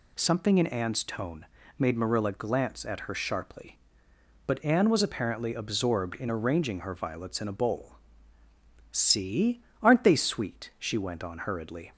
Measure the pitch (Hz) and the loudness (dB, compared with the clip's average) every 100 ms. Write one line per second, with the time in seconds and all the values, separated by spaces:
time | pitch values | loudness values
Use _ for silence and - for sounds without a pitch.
0 | _ - - 175 202 190 165 120 113 110 | _ -4 0 2 4 4 4 0 -2 -2
1 | - - 92 80 - - - - 127 117 | -6 -8 -8 -10 -18 -20 -20 0 2 2
2 | 113 113 107 95 107 127 127 - 110 98 | 2 2 2 -4 -2 0 0 -4 -8 -8
3 | - 98 - 98 - - - - _ _ | -6 -6 -2 -4 -6 -16 -18 -20 _ _
4 | _ _ _ - - 131 151 160 214 220 | _ _ _ -12 -4 -2 2 4 4 4
5 | 202 - 120 110 117 117 110 104 123 107 | 0 0 -4 -2 -4 -6 -4 0 2 2
6 | 92 - 120 113 117 160 139 92 90 87 | 0 -6 -4 0 2 2 0 -4 -6 -6
7 | 82 80 90 - 104 98 120 98 - - | -8 -8 -8 -6 -8 -2 -2 -2 -10 -20
8 | - - - - - _ - - - - | -20 -20 -20 -20 -20 _ -20 -20 -10 -4
9 | - 107 95 113 233 240 _ _ 220 247 | 0 0 0 0 0 -2 _ _ 6 8
10 | 208 143 - - 95 - - _ - 113 | 8 6 2 -2 -4 -6 -20 _ -4 -2
11 | 95 85 87 82 107 90 80 85 85 | -2 -6 -8 -6 -6 -6 -6 -12 -12